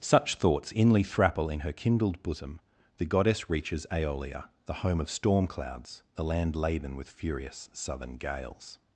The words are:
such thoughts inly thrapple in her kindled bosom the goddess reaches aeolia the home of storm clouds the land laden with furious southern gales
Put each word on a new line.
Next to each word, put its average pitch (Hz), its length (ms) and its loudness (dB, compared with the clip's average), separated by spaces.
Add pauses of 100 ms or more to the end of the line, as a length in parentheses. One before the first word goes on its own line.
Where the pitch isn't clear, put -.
such - 300 4
thoughts - 380 2
inly 110 320 6
thrapple 87 500 2
in 73 60 -4
her 73 120 -4
kindled 110 520 0
bosom 80 360 -6 (380)
the 90 80 -2
goddess 98 460 2
reaches 78 400 -2
aeolia 69 580 -4 (160)
the - 160 -6
home 87 180 2
of 78 120 -4
storm 98 340 2
clouds 64 560 -10 (140)
the 82 80 -4
land 82 320 0
laden 78 400 -2
with 67 120 -10
furious 67 640 -8
southern 64 460 -10
gales 67 600 -10 (160)